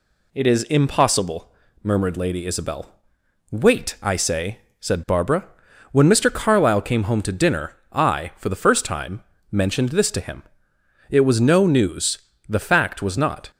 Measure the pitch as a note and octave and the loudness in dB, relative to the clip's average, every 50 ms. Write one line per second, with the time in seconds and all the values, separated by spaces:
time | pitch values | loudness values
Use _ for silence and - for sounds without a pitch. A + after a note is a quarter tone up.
0 | _ _ _ _ _ _ _ C#3 C3 B2 A#2+ A#2 A2+ - D3+ D3 C#3+ C3+ - - | _ _ _ _ _ _ _ 0 2 2 2 2 0 0 0 2 2 2 2 2
1 | C#3 - - - G2 E2+ D#2+ E2+ - _ _ _ _ _ _ _ - G#2 G#2 G2 | 2 2 2 -2 -2 -4 -8 -10 -12 _ _ _ _ _ _ _ -2 0 0 2
2 | G2 F#2 E2 F2 F2+ F2+ F2+ F2+ E2+ F2+ F2 - E2 E2 D2+ C#2+ - - _ _ | 0 -2 -2 -4 -4 -4 -4 -4 -6 -6 -6 -6 -6 -8 -8 -10 -12 -18 _ _
3 | _ _ _ _ _ _ _ _ _ _ G2+ G#2+ C#3+ A3+ B3+ - - - - _ | _ _ _ _ _ _ _ _ _ _ -8 2 2 2 2 2 -4 -12 -12 _
4 | - G2+ F#2+ F2+ - - E2+ D#2+ E2+ G2 A2 _ _ _ _ _ - - G2+ F2 | -4 -4 -4 -2 -2 -2 -2 -4 -4 -8 -10 _ _ _ _ _ -4 -4 -4 -4
5 | E2 - F#2+ F2 F2+ - D3+ F#3 - - _ _ _ _ _ - - _ - C3 | -2 -2 -2 0 0 0 -2 -4 -4 -10 _ _ _ _ _ -20 -20 _ 2 4
6 | C#3+ D#3+ G#3+ - - A#3+ - - - A3 G#3+ G#3 D#3+ A#2+ G#2 G2+ - - B2 A2+ | 6 6 4 4 2 0 -2 0 0 2 2 4 4 4 2 2 0 0 -2 -2
7 | G2+ F#2+ A#2+ G#2+ - G#2 F#2+ F#2 E3 F3 A2+ D#2 D2 - - _ _ _ - C3 | 0 0 -2 -2 -2 -4 -2 0 0 0 0 -2 -6 -10 -16 _ _ _ -4 -2
8 | D#3 C3+ D#2+ C#2+ D#2+ F2 - _ - G#2+ F#2+ - - - B3 - - - F2+ D2 | 0 0 -2 -4 -6 -12 -16 _ -6 -6 -6 2 2 2 2 2 -2 -6 -6 -6
9 | C2+ B1 F#2 - _ _ _ _ _ _ - G2+ F#2+ F#2+ - - B2+ B2 D3 G3 | -6 -8 -12 -12 _ _ _ _ _ _ -2 0 0 0 0 -2 -2 0 0 0
10 | G#3 - - G2+ - - C#2+ - _ _ _ _ _ _ _ _ _ _ _ _ | 0 0 -2 -6 -8 -8 -14 -16 _ _ _ _ _ _ _ _ _ _ _ _
11 | _ - - C#3 C#3 C3 B2 A2 A#2 C3+ E3 F#3 G3 F#3 C#3+ B2+ G#2 F2 D#2+ - | _ 0 2 4 4 4 4 4 4 4 4 4 4 4 4 2 2 0 -2 -4
12 | - - - - _ _ _ _ _ - G#2+ G#2 - - F3+ E3+ A#2 F#2+ - - | -6 -6 -6 -8 _ _ _ _ _ -6 -6 -6 0 2 2 2 2 -2 -6 -6
13 | G2+ G2 F2+ A#2 D3 C#3+ - - - - _ | -6 -4 -2 -2 -2 -2 -4 -8 -16 -20 _